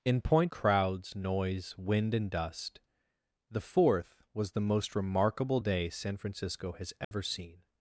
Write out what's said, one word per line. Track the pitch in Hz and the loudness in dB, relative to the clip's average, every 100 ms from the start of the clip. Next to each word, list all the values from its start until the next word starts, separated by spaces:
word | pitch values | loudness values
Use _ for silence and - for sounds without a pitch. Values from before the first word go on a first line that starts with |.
In | 127 127 | 2 2
point | - 156 170 | 4 4 4
crowds, | - 107 98 95 95 - 104 | 2 4 4 4 -2 -8 -6
noise, | 95 95 95 95 - - | -2 0 0 -2 -6 -8
wind | 92 107 110 | 0 2 2
and | 113 101 | 0 -2
dust, | 87 80 - - - _ _ _ _ _ _ _ | -2 -4 -8 -14 -16 _ _ _ _ _ _ _
the | 110 | -8
Fourth | - - 165 92 - _ _ | 0 4 4 4 -2 _ _
was | 104 104 | -4 -2
the | 110 | -2
most | 104 104 - | 2 0 0
remarkable | 104 95 95 107 - 135 131 | -4 0 2 2 2 -2 0
day | 107 92 87 | 0 0 -2
San | - 101 101 | -4 -6 -6
Francisco | 101 - 92 - 90 | -8 -6 -8 -6 -8
has | - 90 - | -8 -12 -10
ever | - 104 | -8 -6
seen. | - - 87 85 _ _ | -6 -8 -12 -18 _ _